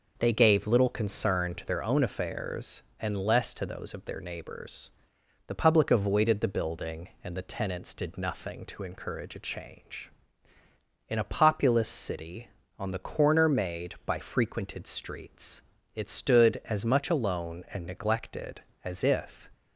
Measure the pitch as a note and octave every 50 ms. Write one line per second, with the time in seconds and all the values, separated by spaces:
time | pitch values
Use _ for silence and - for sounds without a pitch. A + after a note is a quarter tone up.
0 | _ _ _ - A#2 A#2+ A2+ - A#2+ A2 G#2 G2 - G#2+ A#2 B2 B2+ A#2+ - -
1 | A2 G2+ - - - G#2 F#2+ F2+ F2 F2+ E2+ - - - F#2 E2 C#2+ G#2+ B2+ D3+
2 | C3+ G#2 - - F#2 E2+ - F2 F#2 F2+ G2 G#2 B2 - - - _ _ _ _
3 | - G#2+ G#2 G2+ F#2+ G#2 A2+ B2 A#2+ - - - G#2 F2+ F#2 F2+ F#2 - - F#2+
4 | - - - E2 F2+ F2+ F2 E2+ - - - G1+ G1+ G1+ - - - - _ _
5 | _ _ _ _ _ _ _ _ _ - G2 - - D#3+ D#3+ D#3+ C#3+ - B2+ G#2
6 | G2 G2+ G2 G#2 A2 A2 A2 G#2 A#2 G#2 - F#2+ E2+ D#2+ E2 D#2+ E2+ E2 D#2+ D#2+
7 | E2+ - - _ - F2+ F2 F#2 F2+ - - - - F#2+ F#2 F2+ F#2 - - -
8 | F#2+ D#2+ - - F2+ F2+ - - - G2 F#2 F#2 G2+ - - - G2 F2+ - -
9 | - - E2 E2 E2 - - G2 - - - - - - - - _ - - -
10 | - - - _ _ _ _ _ _ _ _ _ _ _ _ _ _ _ _ _
11 | _ _ A2+ A2 G#2+ - - - D#3+ D#3 D#3 - - C3 A#2 A#2 A2+ - - -
12 | - - - - E2 E2 F2 A2 A2+ - _ _ _ _ _ - G2 F#2+ F#2+ F#2+
13 | _ - - - D3 D3 D#3 D#3+ D#3+ D#3 C#3+ A#2 G2 F2 E2+ E2+ F2 F#2+ - -
14 | _ - E2+ E2 - - - B2+ A#2 - - A#2 G2+ - - F#2 F#2 - - -
15 | - - D2 - - - _ - - - - - _ _ _ _ _ _ _ A2
16 | G#2 - - - - C3+ B2+ A#2+ A#2 A2+ - - - - A2+ G2 G#2 A2+ B2+ C#3+
17 | - - F3 C#3 A2+ G2+ F#2 F2 E2+ E2 E2 F2 - - - G2 E2+ F2+ F2+ _
18 | - G#2 A2 A2+ - - - - E2+ E2+ - - - _ _ _ _ F#2 F2+ -
19 | B2+ C#3 C3+ F2 - - - - - - - _ _ _ _